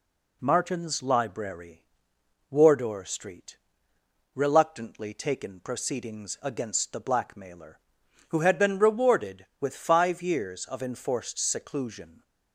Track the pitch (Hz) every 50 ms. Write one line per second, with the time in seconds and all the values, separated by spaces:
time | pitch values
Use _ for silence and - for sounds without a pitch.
0 | _ _ _ _ _ _ _ _ 127 131 156 180 175 - 185 170 170 160 147 -
1 | 127 131 131 120 117 104 95 110 104 98 92 85 87 85 80 _ _ _ _ _
2 | _ _ _ _ _ _ _ _ _ _ 135 143 156 160 147 123 127 110 104 98
3 | 92 - - - - 107 90 85 _ - - _ _ _ _ _ _ _ _ _
4 | _ _ _ _ _ _ _ 131 143 147 143 156 156 - - 117 117 104 - -
5 | 107 104 107 - - 151 135 - - 98 95 90 _ - 127 - - - 147 123
6 | 107 113 107 107 104 95 - _ - 139 117 101 120 110 95 - - - - 113
7 | - 131 127 120 101 - - 104 95 92 87 87 78 78 78 _ _ _ _ _
8 | _ _ _ _ _ _ - 156 160 185 185 160 202 202 196 190 208 220 214 226
9 | 254 254 233 170 104 98 95 95 - _ _ _ 139 131 - - - - 165 170
10 | 175 180 175 170 175 180 170 135 101 92 92 92 - - 131 117 131 127 120 -
11 | - - 127 113 - - - - - - - 123 - - - 143 131 117 101 -
12 | 85 80 82 76 _ _ _ _ _ _